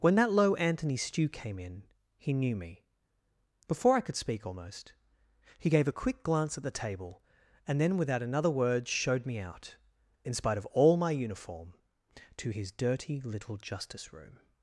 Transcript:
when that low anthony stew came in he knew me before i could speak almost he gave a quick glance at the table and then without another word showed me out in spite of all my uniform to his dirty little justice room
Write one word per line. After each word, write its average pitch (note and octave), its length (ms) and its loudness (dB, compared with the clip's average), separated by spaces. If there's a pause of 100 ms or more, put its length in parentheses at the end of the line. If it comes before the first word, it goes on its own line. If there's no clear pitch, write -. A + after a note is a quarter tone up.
when F3+ 140 6
that A#3 160 4
low G3+ 240 6
anthony D#3+ 420 0
stew D#3 320 0
came G2+ 300 -8
in F2+ 240 -12 (340)
he - 160 -4
knew C3 220 0
me F2 300 -10 (800)
before B3 280 4
i B3 60 2
could - 140 -8
speak A2+ 320 -4
almost F#2 480 -10 (640)
he E3+ 100 0
gave D3+ 180 4
a - 140 -4
quick - 220 -2
glance D#3 340 0
at C#3 60 -12
the C3+ 140 -8
table F#2 440 -8 (460)
and C#3+ 120 2
then F3 180 4
without C3+ 260 0
another C#3+ 260 0
word B2 380 2
showed B2+ 400 0
me A#2+ 100 -4
out F#2 380 -12 (500)
in B2 80 -6
spite A2 240 0
of G2+ 80 -6
all D#3 320 6
my E3+ 140 0
uniform F#2 640 -6 (600)
to - 120 -6
his G2+ 240 -4
dirty C3 480 -2
little A2 380 -8
justice - 560 -12
room - 260 -20 (240)